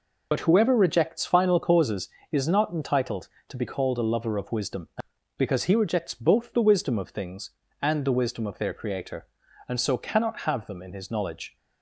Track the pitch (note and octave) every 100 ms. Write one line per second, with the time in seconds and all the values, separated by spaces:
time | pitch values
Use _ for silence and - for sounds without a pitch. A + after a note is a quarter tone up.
0 | _ _ _ D3+ - F3 A3+ B3 F3+ E3+
1 | - - - F3+ F#3 F3+ - F3 C3 G2+
2 | - _ _ C#3+ C3+ G3 G#3+ E3+ - C#3+
3 | B2+ G2+ - _ _ A#2+ A#2+ - C3 A#2+
4 | A2+ A2+ A2+ G#2 F#2+ A2 G2+ F#2+ E2 -
5 | - _ _ _ C3 B2+ - A3 G3 F3
6 | - - A#2+ A3 - A#3+ G#3+ G3+ - A2
7 | F#2 - F2+ F#2+ - _ _ _ D3 D#3
8 | C3+ B2+ A#2+ - G#2+ - G2+ - G#2+ F#2+
9 | - F2 - _ _ - - B2 - B2+
10 | - G#3+ A3+ - - B2+ - F2+ F#2 F#2+
11 | F#2 A2 F#2 E2 - _ _ _